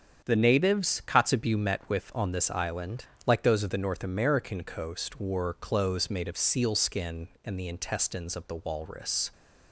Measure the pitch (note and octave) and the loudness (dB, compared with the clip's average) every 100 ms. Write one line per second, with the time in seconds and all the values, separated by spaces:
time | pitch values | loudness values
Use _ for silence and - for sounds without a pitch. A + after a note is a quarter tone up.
0 | - - - A2 A#2 C3+ F#3 G#3 F#3 - | -20 -12 2 6 6 6 4 2 0 -2
1 | - C3 - A#2+ A#2 G#2+ G#2 G2 - G2 | 2 2 4 2 2 2 0 -2 -2 -4
2 | - A#2+ G2 F2+ - F2 E2+ E2+ F2 B2 | -2 -2 -2 0 0 0 -2 -4 -6 -8
3 | - - - A#2+ B2+ A2 G2+ G2 F#2+ F2+ | -12 -4 2 4 4 4 2 -2 -2 -2
4 | F#2+ F#2 B2 C#3 - F#2+ E2+ - E2 E2+ | -4 -2 0 0 -2 -8 -6 -8 -6 -6
5 | - - G2 F#2 F2+ - - G#2+ F#2+ F#2 | -8 -6 -2 0 -2 -4 -2 0 2 0
6 | - F#2+ F2 - - C3 A#2+ G#2 - - | -2 -2 -4 0 0 2 2 2 0 -2
7 | F2 E2 G2 - - F#2 F2+ F2 - G#2+ | -4 -6 -10 -12 -8 -6 -6 -6 -4 -2
8 | - F2+ F2 F2+ - E2 - D#2 D#2+ - | -2 -2 -6 -6 -6 -8 -6 -6 -8 -10
9 | - - - - _ - - | -4 -2 -4 -8 _ -20 -20